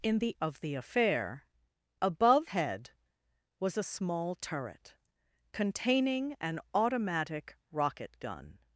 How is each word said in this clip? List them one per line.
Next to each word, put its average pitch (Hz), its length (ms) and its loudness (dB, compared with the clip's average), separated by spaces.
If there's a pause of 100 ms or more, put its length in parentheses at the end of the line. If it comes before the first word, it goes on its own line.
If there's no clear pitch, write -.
In 220 140 2
the 226 240 0
of 156 180 -2
the 147 140 -4
affair, 139 720 0 (560)
above 233 480 6
head, 123 440 -4 (680)
was 185 180 -2
a 202 60 -2
small 175 500 -4
turret, - 640 -8 (560)
containing 262 880 0
an 160 180 -4 (160)
automatic 190 800 0 (140)
rocket 147 480 -2
gun. 80 400 -10 (180)